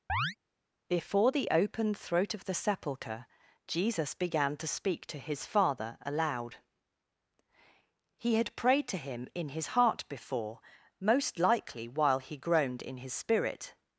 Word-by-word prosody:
"Before 200 +7 +3
the 275 -5 0
open 210 +5 +2
throat 195 +1 0
of 190 - -10
the 190 - -2
sepulchre 135 - -3 0.4
Jesus 170 -4 0
began 155 -6 0
to 160 - -6
speak 185 +3 -2
to 150 - -7
his 145 +1 -5
Father 135 - +2
aloud. 140 -5 -2 1.6
He 235 -1 +2
had 230 +1 +1
prayed 260 +3 +4
to 190 - -2
him 125 -4 -7
in 170 -4 -4
his 155 +1 -4
heart 245 -2 +4
before, 120 -4 -5 0.4
most 225 +1 +3
likely 170 - +2
while 140 0 +3
he 135 +3 -10
groaned 140 -5 +1
in 130 - -9
his 130 0 -6
spirit. 230 - 0
160 Hz, 135 wpm, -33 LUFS, 135-210 Hz, 1.6 s, prayed